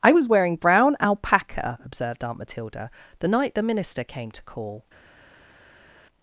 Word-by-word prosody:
"I 230 - +9
was 320 -3 +4
wearing 190 -6 +3
brown 190 - +5
alpaca," 200 - 0
observed 120 0 -7
Aunt 120 0 -8
Matilda, 110 -1 -10 0.3
"the 165 - -2
night 235 +9 0
the 210 - -1
minister 205 - -2
came 120 -3 -12
to - - -13
call." 105 0 -13
175 Hz, 145 wpm, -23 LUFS, -, 0.3 s, I